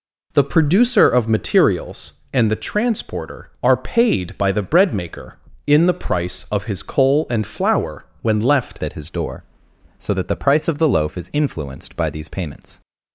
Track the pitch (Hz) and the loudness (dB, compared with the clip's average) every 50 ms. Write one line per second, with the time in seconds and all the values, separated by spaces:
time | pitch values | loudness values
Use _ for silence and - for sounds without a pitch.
0 | _ _ _ _ _ _ _ 147 139 - - 170 156 143 165 208 240 233 - 214 | _ _ _ _ _ _ _ 0 0 2 2 2 4 4 4 4 2 4 4 4
1 | 165 143 - 123 110 110 110 104 - - - 196 160 113 90 82 78 87 - - | 4 4 4 2 2 2 0 0 0 2 4 4 4 4 2 0 -4 -8 -10 -10
2 | - - _ _ _ _ - 131 117 107 110 - - - - 208 233 247 220 - | -12 -14 _ _ _ _ 0 0 2 2 0 -2 -4 -6 -4 -2 0 0 -2 -4
3 | - - 98 87 80 76 71 - - - _ _ - 127 127 - - - - 233 | -6 -6 -6 -6 -6 -8 -12 -14 -14 -18 _ _ 2 2 2 2 0 -2 2 2
4 | 240 240 - - 92 - - - 95 98 95 104 98 - - 175 202 175 123 95 | 2 2 2 0 -2 -6 -4 -2 0 0 0 0 -2 2 2 2 4 4 0 -4
5 | 87 82 - - 65 - - _ _ - - - _ - 147 156 170 180 170 - | -4 -6 -8 -12 -12 -14 -16 _ _ -20 -20 -10 _ 2 4 4 4 2 0 0
6 | - - 98 87 87 90 - - - - 107 101 - - 101 - - - - - | 0 0 0 2 0 -2 -4 -6 -6 -2 -4 -2 -2 -2 -4 -4 -6 -4 0 2
7 | 131 135 139 151 160 - 120 110 107 - - - 180 214 214 135 87 78 76 73 | 2 4 2 2 0 0 -2 -2 -2 -4 -6 -4 -2 0 0 0 -2 -4 -8 -12
8 | - _ _ - - 113 107 107 107 127 147 131 113 - - - 78 73 - 85 | -16 _ _ -4 -2 0 0 2 2 2 2 2 0 -4 -8 -6 -6 -4 -4 -6
9 | 73 - - 85 80 65 65 - - _ _ _ _ _ _ _ _ - _ _ | -10 -6 -4 -4 -4 -4 -6 -10 -14 _ _ _ _ _ _ _ _ -20 _ _
10 | - - 101 92 90 - - - - 135 143 151 - - 147 147 165 147 101 80 | -4 -2 -2 -2 0 -2 -4 0 2 2 2 2 2 0 0 2 2 2 2 2
11 | 78 78 - 92 82 - - 147 151 135 - 80 73 67 67 - - - - - | 0 -2 -4 -8 -10 -4 -2 -2 -2 -2 -2 -6 -8 -8 -8 -10 -12 -10 -4 -4
12 | 82 78 71 78 78 - - 98 90 76 67 - - - - - _ _ _ _ | -4 -2 -2 -6 -8 -6 -6 -6 -6 -6 -8 -14 -18 -20 -20 -20 _ _ _ _
13 | _ _ | _ _